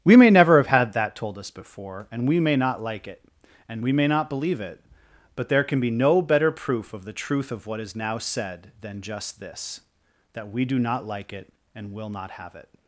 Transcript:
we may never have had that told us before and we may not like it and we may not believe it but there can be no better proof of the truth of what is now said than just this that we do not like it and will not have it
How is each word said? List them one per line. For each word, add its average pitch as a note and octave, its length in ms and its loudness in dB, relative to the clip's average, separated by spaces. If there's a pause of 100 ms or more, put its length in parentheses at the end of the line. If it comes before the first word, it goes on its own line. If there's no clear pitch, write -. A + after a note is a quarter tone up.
we F#3+ 120 10
may B3 160 12
never E3+ 260 8
have C3+ 100 4
had B2 260 2
that G#2+ 220 -4
told G#2 220 -8
us G2 140 -14
before G2 600 -14
and A#2+ 160 -4
we D#3+ 120 2
may D#3 160 2
not B2+ 260 0
like A2 260 -10
it F#2+ 140 -18 (480)
and A2+ 160 -8
we B2+ 80 0
may C#3+ 160 2
not D3+ 220 0
believe C#3 320 -6
it F2 200 -12 (540)
but - 140 -6
there C#3 160 2
can C#3 160 -2
be B2 100 0
no C#3+ 320 2
better D3+ 300 2
proof B2 400 -6
of F#2+ 120 -16
the G#2+ 80 -14
truth C#3 380 -6
of G#2+ 160 -10
what A2 140 -8
is G#2 160 -14
now A2 220 -6
said F#2+ 500 -10 (120)
than G2+ 200 -12
just G#2 400 -12
this - 400 -16 (540)
that G#2 160 -14
we B2 140 -4
do C3 140 -2
not A#2+ 280 -4
like G2+ 260 -12
it F#2+ 200 -16 (220)
and G2+ 180 -14
will G#2+ 180 -12
not F#2+ 220 -12
have F2 220 -18
it - 140 -20 (200)